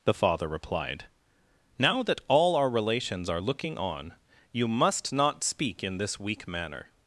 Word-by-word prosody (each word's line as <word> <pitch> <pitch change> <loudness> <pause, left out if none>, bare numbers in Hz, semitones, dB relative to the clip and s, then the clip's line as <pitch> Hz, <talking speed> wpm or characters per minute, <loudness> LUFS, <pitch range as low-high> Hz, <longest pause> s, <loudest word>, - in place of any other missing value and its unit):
The - - +5
father - - +1
replied, - - -5 0.7
"Now 260 - +5
that 220 - 0
all 175 0 +6
our 140 -2 +4
relations 110 -5 -1
are 85 0 -1
looking 140 - -3
on, 85 -4 -6 0.4
you 120 0 0
must 125 +8 +2
not 140 +2 +2
speak - - -1
in 95 -1 -3
this 105 0 -3
weak 105 0 -5
manner." 85 -4 -7
110 Hz, 160 wpm, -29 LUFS, 90-140 Hz, 0.7 s, all